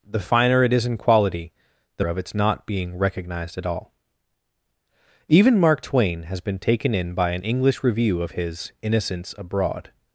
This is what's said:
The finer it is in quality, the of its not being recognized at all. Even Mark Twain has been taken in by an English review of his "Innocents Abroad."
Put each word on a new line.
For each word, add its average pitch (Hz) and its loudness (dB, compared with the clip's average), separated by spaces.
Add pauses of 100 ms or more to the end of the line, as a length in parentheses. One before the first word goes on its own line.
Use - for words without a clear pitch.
The 104 -4
finer 123 2
it 120 2
is 120 0
in 120 -4
quality, 95 2 (440)
the 98 0
of 85 -2
its 92 -8
not 104 -2
being 90 -6
recognized 90 -4
at 90 -8
all. - -6 (1300)
Even 208 6
Mark 160 4
Twain 87 0
has 87 -6
been 95 -4
taken 120 0
in 87 -2
by 87 0
an 87 -4
English 127 0
review 110 2
of 85 -4
his 85 -6
"Innocents 107 -4
Abroad." 95 -4 (240)